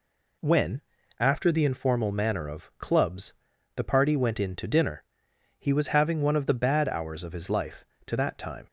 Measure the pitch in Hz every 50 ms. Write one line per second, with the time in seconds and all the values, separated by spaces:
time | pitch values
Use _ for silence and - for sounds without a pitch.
0 | _ _ _ _ _ _ _ _ - 143 170 143 87 78 104 143 _ _ _ _
1 | _ _ _ _ 117 131 143 - - 175 156 160 151 139 131 - - 131 123 120
2 | 113 104 101 104 104 113 104 90 76 73 76 80 - - _ _ - - 165 165
3 | 117 82 90 92 - - _ _ _ _ _ _ _ _ _ - 120 - - 135
4 | 139 151 151 139 127 117 110 - 101 95 92 - - 104 131 160 156 90 76 -
5 | _ _ _ _ _ _ _ _ _ _ _ _ - 139 139 147 143 - - 147
6 | 151 156 165 156 143 147 151 151 139 143 135 117 127 127 143 156 151 110 - 85
7 | 80 80 80 78 87 85 85 87 82 - 104 101 80 76 - - - _ _ _
8 | _ - 117 120 135 143 - - - 92 69 55 55 _